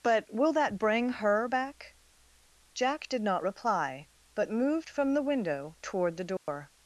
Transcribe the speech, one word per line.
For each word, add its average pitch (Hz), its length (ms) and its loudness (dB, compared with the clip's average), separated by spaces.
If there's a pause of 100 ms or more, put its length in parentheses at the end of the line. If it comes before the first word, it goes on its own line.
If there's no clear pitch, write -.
"But 226 300 2
will 269 200 4
that 269 260 0
bring 226 300 2
HER 214 380 2
back?" 262 520 -4 (760)
Jack 269 360 0
did 247 120 0
not 190 200 2
reply, 165 680 -2 (260)
but 208 160 0
moved 277 380 0
from 277 260 0
the 277 140 2
window 160 540 -2
toward 175 360 -2
the 180 140 -6
door. 143 400 -6 (140)